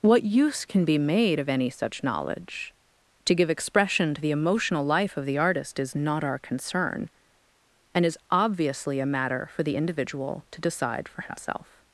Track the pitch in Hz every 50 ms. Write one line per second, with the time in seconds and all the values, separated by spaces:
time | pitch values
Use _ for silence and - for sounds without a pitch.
0 | - 214 233 247 - 208 202 247 294 302 269 - - - - 196 170 156 156 147
1 | 147 147 160 214 233 202 160 147 139 143 135 131 127 120 - - - 113 - -
2 | - 135 107 76 69 65 - - 175 - - - - - _ _ _ _ _ _
3 | _ _ _ _ _ - 180 170 180 160 160 - - - - 208 202 190 - -
4 | 180 156 147 143 147 151 147 147 156 170 196 226 - - 180 151 143 143 151 175
5 | 202 185 - 151 135 139 139 143 156 180 180 139 143 - - - 135 131 - 143
6 | 147 151 151 156 151 139 131 135 - - 123 131 - - - 180 180 - - -
7 | - 165 _ _ _ _ _ _ _ _ _ _ _ _ _ _ _ _ _ 175
8 | 170 165 160 - _ _ 180 180 214 226 202 175 160 139 139 - - 147 139 135
9 | 135 139 143 131 131 127 131 127 - - - - 156 151 - 143 156 170 170 147
10 | 127 - - 139 135 139 139 - - _ - - - 170 - - 139 120 113 127
11 | - - - - - - - - - - - - - - - _ _ _